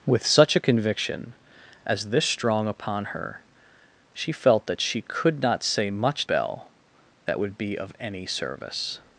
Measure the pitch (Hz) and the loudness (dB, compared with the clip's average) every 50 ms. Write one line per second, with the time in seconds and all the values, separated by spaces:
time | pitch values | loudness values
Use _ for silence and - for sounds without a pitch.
0 | _ - 127 113 - - - - 151 - - 180 - - 120 113 107 107 104 - | _ 4 2 4 4 4 8 8 8 8 6 2 4 4 2 4 2 0 -2 -2
1 | - - 78 76 - - - _ _ _ - - - - - - - - 107 98 | -4 -6 -6 -8 -10 -14 -16 _ _ _ -20 -20 -20 -20 -20 -12 -4 -4 -4 -4
2 | 107 104 110 151 - - - - - 117 110 110 107 107 104 - - - 101 104 | -2 0 0 2 2 2 -2 0 2 2 2 2 2 -2 -4 -4 -4 -4 -4 -4
3 | 101 - - - - - - - - _ _ - - - - - - _ _ _ | -4 -6 -6 -8 -8 -8 -10 -12 -18 _ _ -20 -20 -20 -20 -20 -20 _ _ _
4 | _ _ _ - - - 156 - - 131 113 107 - - 90 - - - - 117 | _ _ _ -6 -6 -6 -6 4 6 6 6 6 4 -2 -4 -2 -2 -2 -2 -4
5 | - - - - - 165 160 139 131 120 107 - - - - - 104 101 101 101 | -6 -4 -6 2 2 2 2 2 0 0 0 0 0 -2 0 0 0 0 -2 0
6 | 113 135 143 - - - 85 69 57 50 50 - - - _ _ _ _ _ _ | 0 0 0 -2 -2 0 0 0 0 -2 -6 -8 -12 -20 _ _ _ _ _ _
7 | _ _ _ _ _ - - - 104 101 101 - 110 101 101 - 98 98 - - | _ _ _ _ _ -4 -2 -2 -2 -4 -4 -6 -6 -4 -4 -6 -8 -10 -10 -10
8 | 120 107 98 92 92 - - - - 64 67 - - - - - - - - - | -10 -8 -8 -8 -8 -6 -6 -6 -6 -6 -8 -10 -12 -10 -8 -8 -8 -8 -10 -12
9 | - _ _ | -16 _ _